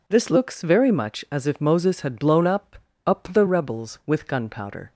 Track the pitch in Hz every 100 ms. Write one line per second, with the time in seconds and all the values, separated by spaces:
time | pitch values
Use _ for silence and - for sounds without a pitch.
0 | _ 220 - 160 254 - 170 185 269 180
1 | 107 - - 143 131 143 147 170 180 180
2 | 143 113 143 160 175 196 _ - _ _
3 | - 196 - 196 196 180 139 113 113 -
4 | - 151 - 135 110 113 101 95 95